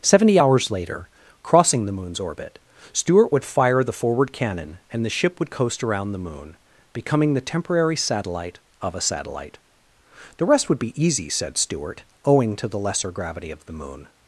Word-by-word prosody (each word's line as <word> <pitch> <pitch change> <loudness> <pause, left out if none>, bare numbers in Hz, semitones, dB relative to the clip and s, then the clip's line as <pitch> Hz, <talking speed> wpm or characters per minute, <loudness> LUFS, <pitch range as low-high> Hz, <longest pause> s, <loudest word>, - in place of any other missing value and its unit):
Seventy 200 -1 +7
hours 135 -6 +5
later, 90 -2 -7 0.3
crossing 165 -9 +5
the 100 - -5
moon's 90 -3 -8
orbit, - - -10 0.3
Stewart 205 +5 +4
would 140 - +2
fire 130 -1 +3
the - - -4
forward 125 +3 0
cannon 90 - -6 0.2
and 115 0 -3
the - - -3
ship 175 +10 -1
would 165 - -3
coast 125 -1 -3
around 100 -3 -3
the 95 - -8
moon, 80 -3 -13 0.4
becoming 150 +5 0
the 130 - -1
temporary 165 +2 -1
satellite 90 -9 -3 0.2
of - - -6
a - - -9
satellite. - - -4 0.8
"The - - -1
rest 290 -6 +4
would 165 -6 +1
be 120 +6 -5
easy," 150 - +1
said - - -3
Stewart, - - -3 0.2
"owing 135 -7 +4
to 120 +3 -6
the 105 - -6
lesser 100 -1 -2
gravity 85 -1 -9
of 80 0 -15
the - - -16
moon. 70 -3 -14
120 Hz, 180 wpm, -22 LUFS, 90-150 Hz, 0.8 s, Seventy